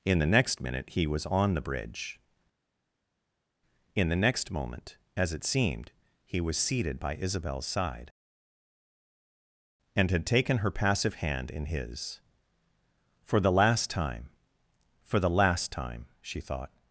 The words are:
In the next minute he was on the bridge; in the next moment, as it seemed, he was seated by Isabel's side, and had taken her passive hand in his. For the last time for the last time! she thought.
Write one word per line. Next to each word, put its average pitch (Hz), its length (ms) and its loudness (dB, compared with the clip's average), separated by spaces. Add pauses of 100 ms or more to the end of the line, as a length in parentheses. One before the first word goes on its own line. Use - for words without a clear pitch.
In 92 140 6
the 76 60 4
next 110 360 2
minute 64 280 -6
he 87 160 0
was 76 200 -2
on 95 280 2
the 76 80 0
bridge; 62 580 -8 (1800)
in 90 140 4
the 85 80 2
next 107 340 0
moment, 62 460 -8 (200)
as 87 160 0
it 76 120 -8
seemed, 76 480 -2 (320)
he 90 160 -4
was 82 160 -2
seated 82 420 -2
by 71 180 -4
Isabel's 87 500 -4
side, 69 440 -6 (1800)
and 92 160 4
had 85 160 2
taken 127 320 2
her 95 120 0
passive 101 440 0
hand 67 360 -4
in 76 160 -6
his. 67 560 -8 (1040)
For 110 160 4
the 92 120 6
last 110 380 4
time 65 400 -4 (840)
for 107 80 4
the 90 80 2
last 90 420 4
time! 60 360 -10 (160)
she - 180 -10
thought. 65 320 -8 (200)